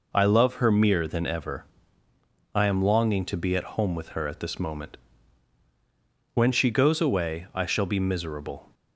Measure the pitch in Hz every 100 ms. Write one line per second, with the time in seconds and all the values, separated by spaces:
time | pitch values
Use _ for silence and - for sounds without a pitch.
0 | _ 98 101 110 123 - 120 104 107 90
1 | 80 85 73 82 76 69 - _ _ _
2 | _ _ _ _ _ 104 104 95 95 110
3 | 113 101 90 87 90 90 - - 104 82
4 | - 82 76 73 85 - 85 76 73 -
5 | _ _ _ _ _ _ _ _ _ _
6 | _ _ _ - 120 123 127 110 139 160
7 | 156 98 85 80 90 - 90 - 95 98
8 | 95 90 82 76 71 71 - _ _